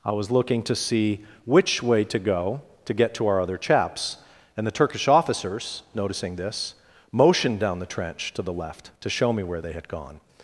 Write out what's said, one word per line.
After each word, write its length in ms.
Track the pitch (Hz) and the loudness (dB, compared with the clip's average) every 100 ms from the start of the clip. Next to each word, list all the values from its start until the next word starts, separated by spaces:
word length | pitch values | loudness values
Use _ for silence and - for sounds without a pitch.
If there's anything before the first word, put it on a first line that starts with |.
I 80 | 104 | -2
was 200 | 104 101 | -2 2
looking 320 | 127 123 117 | 2 2 0
to 120 | 110 | 0
see 460 | 117 - 117 107 101 - - | -4 0 2 2 -2 -8 -16
which 380 | 117 156 185 - | 4 4 4 -2
way 220 | 120 113 | 2 2
to 140 | 104 113 | 2 0
go 440 | 98 90 92 135 - _ - | 0 0 -2 -6 -12 _ -6
to 80 | |
get 200 | 107 113 | 0 0
to 120 | - 107 | 2 0
our 140 | 95 | 2
other 180 | 90 92 | 0 -4
chaps, 580 | - 143 87 - - - - - _ - | 2 2 2 -4 -10 -10 -20 -20 _ -6
and 100 | 110 | -4
the 60 | |
Turkish 360 | - 151 - - | 0 0 2 4
officers, 720 | 151 156 117 95 107 - - _ | 6 4 -4 -4 -6 -8 -12 _
noticing 420 | 110 98 92 92 90 | -6 -4 -4 -6 -6
this, 380 | 92 - - - _ - _ | -6 -6 -10 -12 _ -20 _
motioned 480 | 113 151 180 131 104 | 6 6 6 0 0
down 180 | 104 90 | -2 -2
the 80 | 90 | -6
trench 460 | - 85 - - | -6 -6 -6 -8
to 80 | - | -6
the 100 | 90 | -6
left 380 | 87 78 - - _ | -6 -8 -12 -20 _
to 100 | 98 | -8
show 220 | - 120 | 0 0
me 100 | 110 | 0
where 180 | 90 85 | -4 -6
they 120 | 82 | -6
had 160 | 80 - | -10 -10
gone. 320 | 82 67 76 _ _ | -12 -10 -18 _ _